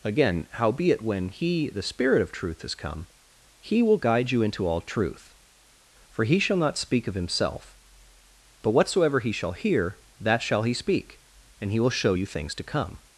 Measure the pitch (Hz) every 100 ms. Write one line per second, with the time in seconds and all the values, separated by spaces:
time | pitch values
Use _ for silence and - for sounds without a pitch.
0 | 107 110 127 87 - - 113 131 175 -
1 | 110 98 92 - 170 170 143 101 - -
2 | 262 185 92 - 87 80 - - 76 78
3 | 85 _ _ _ _ _ - 220 226 214
4 | 117 117 127 127 107 - 90 82 - -
5 | 87 - - - _ _ _ _ _ -
6 | - - 110 185 - 190 151 - - 127
7 | 113 98 87 - 78 - - - - -
8 | - _ _ _ _ _ 110 123 190 196
9 | 156 139 113 101 87 92 220 143 87 -
10 | - _ 110 117 - 107 113 120 - 180
11 | - - _ - - - 101 110 120 -
12 | 117 90 98 78 80 - - 151 87 -
13 | -